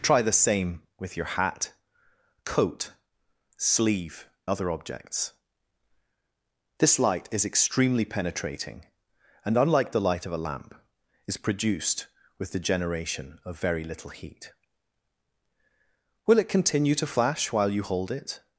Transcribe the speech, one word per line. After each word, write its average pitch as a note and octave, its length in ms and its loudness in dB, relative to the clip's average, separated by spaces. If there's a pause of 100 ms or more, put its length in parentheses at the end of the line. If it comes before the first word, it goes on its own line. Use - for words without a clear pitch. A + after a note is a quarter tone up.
Try C3 200 4
the A2 100 2
same F#2+ 500 2 (180)
with F#2 160 -10
your E2 100 -4
hat, - 480 -2 (720)
coat - 460 -2 (640)
sleeve G2+ 680 0 (200)
other F#2+ 200 -2
objects. - 680 -6 (1400)
This D#3 200 4
light G2 320 2
is G#2+ 160 -2
extremely B2+ 580 2
penetrating D#2+ 840 -6 (580)
and A2 120 0
unlike C#3 360 4
the A2 80 2
light F2+ 260 0
of F2+ 60 -6
a E2 60 -2
lamp D#2 360 -8 (540)
is - 80 -6
produced G2+ 720 -2 (320)
with - 140 -8
the G2 60 -2
generation E2+ 840 -4
of F2 160 -12
very E2+ 240 -2
little D#2+ 280 -10
heat. - 420 -16 (1700)
Will A3+ 140 8
it F#3+ 80 0
continue D3 480 2
to D#3 100 -2
flash C3+ 460 0
while G2+ 180 4
you G2+ 140 0
hold F#2+ 280 -2
it? - 280 -8 (200)